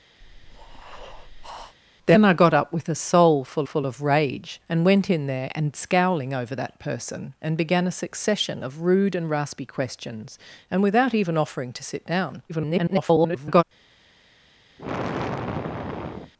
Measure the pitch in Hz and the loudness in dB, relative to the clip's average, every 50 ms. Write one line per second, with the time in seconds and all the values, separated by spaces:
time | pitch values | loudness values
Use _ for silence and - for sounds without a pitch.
0 | _ _ _ _ - - - - - - - - - - - - - - - - | _ _ _ _ -20 -20 -20 -20 -20 -20 -20 -20 -20 -20 -20 -20 -18 -18 -18 -16
1 | - - - - - - - - - - - - - - _ _ _ _ _ _ | -16 -16 -16 -18 -18 -18 -18 -16 -16 -14 -14 -16 -16 -18 _ _ _ _ _ _
2 | _ - 165 190 214 196 175 147 175 165 160 147 - - - 170 - - 156 - | _ 6 6 8 8 6 8 8 6 6 6 4 2 0 -4 -6 -4 -4 -6 -6
3 | - - - 175 175 165 156 139 127 - - 160 143 - - 160 139 135 120 - | -2 4 6 6 8 8 6 4 0 -4 -4 -4 -4 -2 -2 -2 -2 -2 -6 -4
4 | 143 147 139 156 156 127 - - - - - - _ - 170 165 165 185 196 202 | 0 2 4 4 2 0 -2 -8 -10 -14 -16 -18 _ -2 0 2 4 6 4 4
5 | 185 - 185 156 139 139 131 127 131 - - 151 151 147 - - - _ 190 180 | 4 2 -2 -2 -2 -4 -4 -4 -6 -6 -4 -2 -2 -2 -4 -6 -4 _ 2 4
6 | 180 185 185 156 127 131 139 131 123 110 135 120 131 - _ _ - 147 135 120 | 4 4 2 0 -2 -4 -4 -4 -4 -4 -4 -6 -6 -8 _ _ -6 -6 -6 -6
7 | - - - 127 127 139 - _ - 156 160 160 170 156 180 175 180 180 170 - | -6 -10 -10 -10 -10 -12 -12 _ -4 -4 -2 -2 0 0 0 0 0 -2 -4 -4
8 | - - - - - - 208 - - - - - - 131 135 160 165 180 185 196 | -8 -8 -8 -4 -2 -2 0 0 -2 -6 -6 -8 -8 -10 -8 -2 2 4 4 4
9 | 196 196 185 180 165 160 151 147 147 - - - 135 - - - 135 120 - - | 4 2 0 -2 -2 -2 -2 -2 -2 -6 -8 -12 -12 -10 -4 -4 -4 -4 -6 -12
10 | - 139 117 110 107 135 - _ - - - - _ _ 180 185 208 202 190 240 | -12 -12 -12 -12 -12 -14 -16 _ -20 -20 -20 -20 _ _ 0 2 2 4 4 4
11 | 262 254 233 214 196 170 160 160 151 - - 147 127 123 120 - - - - - | 2 4 2 2 2 2 2 0 0 -2 -4 -8 -8 -8 -10 -12 -12 -10 -10 -10
12 | _ - 165 185 185 139 - 131 _ _ 165 160 143 147 160 180 170 170 185 190 | _ -4 -2 -2 -2 -4 -8 -14 _ _ -6 -4 -4 -2 0 0 0 2 0 0
13 | - - 165 156 165 165 175 127 143 156 160 175 165 _ _ _ _ _ _ _ | 2 4 4 4 4 2 0 -6 -4 2 4 4 4 _ _ _ _ _ _ _
14 | _ _ _ _ _ _ _ _ _ _ _ _ _ _ _ - - - - - | _ _ _ _ _ _ _ _ _ _ _ _ _ _ _ -16 -12 -10 -8 -6
15 | - - - - - - - - - - - - - - - 80 - - - - | -6 -6 -6 -6 -6 -6 -6 -6 -6 -6 -6 -6 -8 -8 -8 -8 -8 -8 -8 -8
16 | - 80 - - - - _ | -10 -10 -12 -14 -16 -16 _